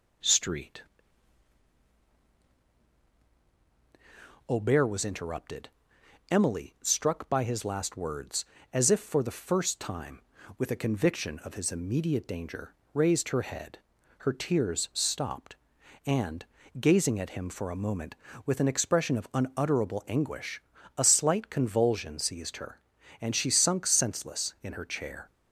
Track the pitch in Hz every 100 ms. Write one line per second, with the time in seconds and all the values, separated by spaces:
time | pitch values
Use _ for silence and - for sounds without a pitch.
0 | _ _ - - - 78 - - - _
1 | _ _ _ _ _ _ _ _ _ _
2 | _ _ _ _ _ _ _ _ _ _
3 | _ _ _ _ _ _ _ _ _ _
4 | - - - - - 117 107 143 127 98
5 | 104 90 82 80 - 73 - _ _ _
6 | _ - _ 190 175 92 69 _ - -
7 | 151 - - 135 120 117 104 98 95 -
8 | 85 73 - - - - - 127 127 214
9 | - 151 117 - - 185 - - - 90
10 | 71 65 _ - - - 127 120 117 101
11 | 170 - - 73 - - 87 87 90 135
12 | 165 135 - 87 82 - - _ _ 139
13 | 160 165 - 131 - 73 - - _ _
14 | _ _ - 131 - 175 104 82 - -
15 | - - 123 65 - - _ _ - -
16 | 143 139 90 82 - _ - 127 139 190
17 | 151 104 90 - 90 - 95 90 104 95
18 | 78 - - - - 131 139 131 - 170
19 | - 120 - 139 127 - 147 139 101 101
20 | - 120 151 - - - _ _ - -
21 | 131 - 147 196 - 147 123 107 117 104
22 | 90 - - 85 80 - - - _ _
23 | - - 117 113 135 - - 185 - -
24 | 117 - 78 - - - 98 - - -
25 | 73 71 - _ _